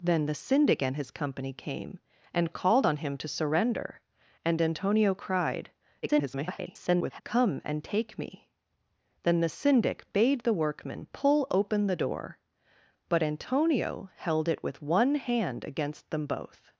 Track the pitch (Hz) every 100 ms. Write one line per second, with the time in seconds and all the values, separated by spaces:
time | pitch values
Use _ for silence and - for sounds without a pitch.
0 | 175 165 147 151 - 277 285 160 131 143
1 | 139 - 143 135 135 135 - 135 71 -
2 | _ _ _ 170 170 - 185 240 214 147
3 | 147 139 151 - 151 160 240 220 - -
4 | _ _ _ _ 165 165 165 160 196 214
5 | 208 185 - 185 151 120 - _ _ _
6 | 151 196 143 135 156 - - - - 180
7 | 139 - - 240 240 135 - 151 - 208
8 | 233 - - - _ _ _ _ _ _
9 | _ _ 175 170 165 - 285 269 143 -
10 | - 196 247 269 233 190 151 - - 113
11 | 160 - 277 294 - 190 202 208 202 175
12 | 131 - - - _ _ _ _ _ _
13 | _ 170 156 151 - 262 330 254 92 73
14 | 190 _ - 160 160 - 143 - 143 180
15 | 262 285 - 240 165 120 - 139 147 -
16 | _ 156 147 135 - - _